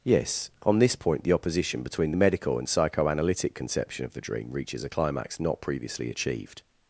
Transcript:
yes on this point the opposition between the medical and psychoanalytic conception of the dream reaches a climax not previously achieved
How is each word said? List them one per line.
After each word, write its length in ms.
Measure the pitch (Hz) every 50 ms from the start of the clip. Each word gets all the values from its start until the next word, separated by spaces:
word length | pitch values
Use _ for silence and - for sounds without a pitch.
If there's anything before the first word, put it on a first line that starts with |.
| _
yes 460 | 127 117 71 57 - - - - - _ _ -
on 160 | - 104 110
this 160 | 123 123 -
point 280 | - - 87 78 62 -
the 100 | 85 87
opposition 500 | 80 - 87 80 87 82 - - 60 64
between 260 | 64 - - 82 78
the 80 | 78
medical 460 | 90 98 98 87 - - - 64 62
and 100 | 64 -
psychoanalytic 880 | - 87 80 78 - - 76 76 76 76 78 90 90 - - - -
conception 500 | - 67 62 - 67 - - - - 64
of 80 | - -
the 80 | -
dream 300 | - - 55 55 55 60
reaches 320 | 64 69 65 - - 58 62
a 60 |
climax 520 | 67 - - 80 76 71 65 - - - -
not 220 | 80 82 - -
previously 480 | - - 69 65 58 57 - - 60 60
achieved 520 | 58 - - 67 62 55 50 - - - _ _ _ _ _